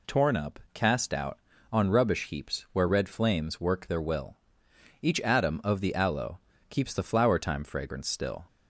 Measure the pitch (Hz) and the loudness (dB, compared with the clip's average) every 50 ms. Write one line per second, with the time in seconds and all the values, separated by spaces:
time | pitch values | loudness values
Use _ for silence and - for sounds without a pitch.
0 | _ - - 139 139 147 123 82 73 73 - - - _ _ - 120 110 120 127 | _ 0 2 4 4 4 2 0 -2 -4 -10 -14 -20 _ _ 0 2 2 2 2
1 | - - - 69 71 69 - _ _ _ _ _ _ _ 113 110 101 95 101 120 | 0 -4 -4 -4 -4 -6 -8 _ _ _ _ _ _ _ 0 2 2 4 4 4
2 | 127 107 85 - - - 82 71 - - - - - _ - 95 90 87 98 101 | 4 4 0 -2 -2 -6 -8 -10 -8 -8 -10 -10 -10 _ 0 2 2 4 4 2
3 | 98 - - - 113 113 101 82 78 78 - - 85 87 92 92 - - 90 82 | 2 0 -2 0 0 2 2 0 -2 -4 -6 -2 0 0 0 -2 -2 -4 -4 -2
4 | 78 80 80 73 65 - - _ _ _ _ _ _ _ _ - - - _ _ | 0 -2 -2 -2 -4 -8 -16 _ _ _ _ _ _ _ _ -20 -20 -20 _ _
5 | - 131 - - - 117 120 131 92 76 80 101 - 101 104 95 98 92 - 90 | -2 0 0 0 0 2 2 2 2 0 -2 -2 0 0 0 0 0 -2 0 2
6 | 95 92 78 67 60 53 87 - _ _ _ _ _ _ - 143 131 - - - | 0 0 0 -2 -6 -6 -8 -12 _ _ _ _ _ _ -4 -4 -4 -2 -4 -6
7 | 95 - - 113 120 117 92 82 - 87 76 71 76 - - 73 69 71 - 69 | -4 0 2 2 4 4 2 2 0 -2 -4 -4 -6 -6 -6 -6 -6 -6 -8 -8
8 | 67 - - - 76 64 50 - 85 _ _ _ _ | -6 -8 -6 -6 -6 -6 -6 -10 -14 _ _ _ _